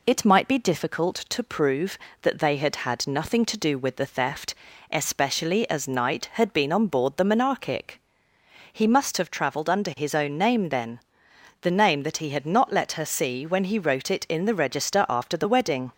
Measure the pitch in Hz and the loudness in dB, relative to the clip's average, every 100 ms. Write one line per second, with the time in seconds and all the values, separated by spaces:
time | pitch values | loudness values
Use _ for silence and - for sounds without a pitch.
0 | - 240 214 190 - 269 196 156 156 - | 2 2 6 6 4 0 2 0 -4 -2
1 | 175 - - - 226 - 143 135 190 - | -2 -4 -8 -6 -6 0 2 2 -2 -6
2 | - - 170 147 147 143 143 - 127 120 | -16 -2 -2 0 0 0 -2 -2 -4 -4
3 | - 139 160 233 226 214 156 135 131 - | -2 -4 0 0 0 0 -2 0 -2 -2
4 | 139 - 127 139 - - - - - 156 | -4 -2 -2 -4 -12 -14 -20 -20 -6 -4
5 | - - 139 - 165 202 226 151 139 127 | -4 -2 0 0 0 0 0 -4 -2 -2
6 | 123 127 - - 220 156 143 190 214 131 | -2 -4 -6 -2 0 2 0 2 2 2
7 | 131 147 196 220 262 254 - 127 - - | 2 2 2 2 0 -2 -6 -6 -8 -20
8 | _ _ _ _ _ - - - 220 262 | _ _ _ _ _ -20 -20 0 4 4
9 | 277 - 170 - 147 143 156 190 185 - | 2 -4 -4 -2 -2 -2 0 0 -2 -4
10 | 147 160 147 147 214 240 175 135 117 117 | -2 0 0 0 2 2 0 -2 -4 -12
11 | _ _ _ - - _ 175 180 208 147 | _ _ _ -20 -20 _ 0 4 4 4
12 | 143 - 156 143 143 208 - 196 - - | -2 -4 -4 -4 0 2 2 0 -2 -6
13 | 151 - 143 123 156 185 185 220 156 135 | -6 -2 -2 -4 -2 -2 0 0 2 0
14 | - 190 - 160 202 196 135 - - 202 | 0 -4 -2 -2 0 0 0 -2 0 0
15 | - 120 - 165 156 254 233 135 127 | 2 0 -2 -2 2 2 2 -2 -2